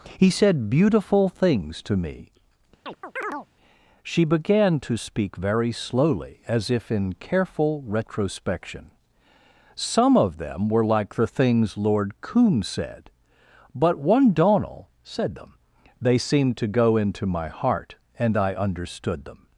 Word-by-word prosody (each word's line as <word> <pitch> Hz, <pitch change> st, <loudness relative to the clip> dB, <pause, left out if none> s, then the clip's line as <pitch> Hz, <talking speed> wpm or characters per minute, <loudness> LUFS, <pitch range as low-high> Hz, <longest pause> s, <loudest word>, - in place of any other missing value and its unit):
He 190 Hz, -, +7 dB
said 180 Hz, -, +2 dB
beautiful 200 Hz, -, +4 dB
things 125 Hz, -, -1 dB
to 105 Hz, -, -2 dB
me" 80 Hz, -8 st, -7 dB, 1.7 s
She 170 Hz, -, +1 dB
began 170 Hz, +1 st, +3 dB
to 120 Hz, -2 st, -4 dB
speak 105 Hz, -2 st, -5 dB
very 110 Hz, +6 st, -1 dB
slowly 135 Hz, +6 st, -2 dB
as 115 Hz, -2 st, -2 dB
if 120 Hz, -2 st, -2 dB
in 100 Hz, -4 st, -2 dB
careful 155 Hz, -, -2 dB
retrospection. 105 Hz, -3 st, -6 dB, 0.8 s
"Some 255 Hz, +3 st, +4 dB
of 95 Hz, -8 st, +2 dB
them 95 Hz, +5 st, -5 dB
were 115 Hz, +1 st, +2 dB
like 110 Hz, -2 st, 0 dB
the 115 Hz, -, +1 dB
things 115 Hz, -, +1 dB
Lord 105 Hz, 0 st, -1 dB
Coombe 220 Hz, -, +3 dB
said. -, -, -8 dB, 0.6 s
But 170 Hz, 0 st, +2 dB
one 215 Hz, -, +5 dB
Donal 190 Hz, -, +1 dB
said -, -, -6 dB
them -, -, -20 dB, 0.5 s
they 125 Hz, 0 st, +4 dB
seemed 130 Hz, -3 st, +1 dB
to 120 Hz, -, -2 dB
go 115 Hz, +1 st, +3 dB
into 100 Hz, -2 st, -3 dB
my 85 Hz, -4 st, -3 dB
heart -, -, -3 dB, 0.2 s
and 115 Hz, -2 st, 0 dB
I 95 Hz, -2 st, 0 dB
understood 90 Hz, -3 st, -5 dB
them. -, -, -20 dB
115 Hz, 130 wpm, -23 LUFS, 100-165 Hz, 1.7 s, He